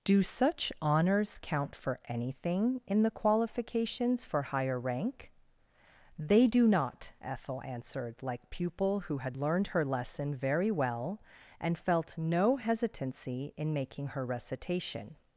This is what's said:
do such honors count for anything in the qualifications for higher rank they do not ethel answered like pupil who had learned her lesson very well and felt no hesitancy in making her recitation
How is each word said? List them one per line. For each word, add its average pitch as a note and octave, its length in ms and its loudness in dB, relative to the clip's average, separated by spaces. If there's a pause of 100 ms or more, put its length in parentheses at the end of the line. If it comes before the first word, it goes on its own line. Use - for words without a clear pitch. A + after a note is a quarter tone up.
do G3 200 6
such - 480 0 (100)
honors F3+ 600 2
count C#3+ 340 -4
for - 240 -4 (100)
anything E3+ 800 -2
in G#3 160 4
the A3 80 4
qualifications A3+ 1120 0
for D3 160 0
higher C3 380 -2
rank B2+ 520 -4 (880)
they G3+ 260 6
do A#3+ 220 6
not D#3+ 540 2
ethel C3 400 -6
answered A#2+ 600 -8
like B2+ 280 -6
pupil G3 500 0
who D3+ 180 -4
had B2+ 200 -6
learned D#3+ 320 0
her E3 160 0
lesson C#3 500 -4
very C#3+ 360 0
well C#3 500 -2 (400)
and E3+ 180 0
felt E3+ 400 0
no E3+ 380 2
hesitancy F3 1000 -4
in D#3 180 0
making C#3 340 -4
her C3 180 -4
recitation B2+ 920 -6 (220)